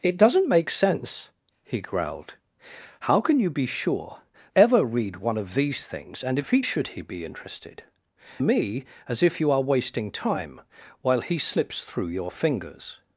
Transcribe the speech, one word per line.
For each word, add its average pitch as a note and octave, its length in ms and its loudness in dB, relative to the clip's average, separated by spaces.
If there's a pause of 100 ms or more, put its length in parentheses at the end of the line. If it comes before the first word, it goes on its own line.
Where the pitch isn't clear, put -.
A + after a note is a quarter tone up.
"It F3+ 160 0
doesn't C#4 320 6
make E3+ 200 4
sense," - 600 0 (340)
he G#2+ 180 -4
growled. D#2 540 -6 (640)
"How E3+ 200 4
can D4 180 2
you F#3 100 2
be C#3+ 160 0
sure G2 560 -4 (340)
ever A3 300 6
read A2 320 -2
one A2 220 -2
of F#2+ 160 -6
these C#3+ 320 0
things. E2+ 360 -10
And C3 160 0
if C#3+ 120 -4
he C4 120 4
should - 280 -4
he - 120 -10
be E2+ 240 -8
interested? - 580 -14 (560)
Me C3+ 460 0 (200)
as B2 160 0
if E3+ 160 2
you D3+ 120 0
are C3+ 100 4
wasting C3 500 0
time E2 520 -6 (400)
while B2+ 180 2
he E3+ 180 -4
slips - 460 -2
through F#2+ 240 -4
your F2+ 220 -4
fingers. G2 720 -4 (160)